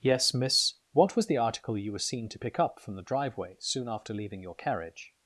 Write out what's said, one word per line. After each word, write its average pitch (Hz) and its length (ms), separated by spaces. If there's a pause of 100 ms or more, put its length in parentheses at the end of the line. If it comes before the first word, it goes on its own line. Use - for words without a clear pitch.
"Yes, 131 300
miss. - 460 (140)
What 180 220
was 220 120
the 151 100
article 117 400
you 104 160
were 101 60
seen 117 320
to - 80
pick - 240
up 165 200
from - 160
the 95 120
driveway 110 500
soon 123 320
after 110 240
leaving 104 300
your 90 120
carriage?" 85 600 (100)